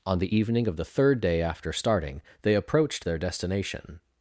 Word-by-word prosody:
On 95 -1 0
the 95 +3 -1
evening 115 +2 +2
of 85 - -3
the 85 - -4
third 135 - +3
day 85 -5 +1
after 85 -1 -4
starting - - -1 0.2
they 105 0 +4
approached 150 +8 +1
their 85 -1 -2
destination. 90 +3 -4
95 Hz, 185 wpm, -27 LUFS, 85-115 Hz, 0.2 s, they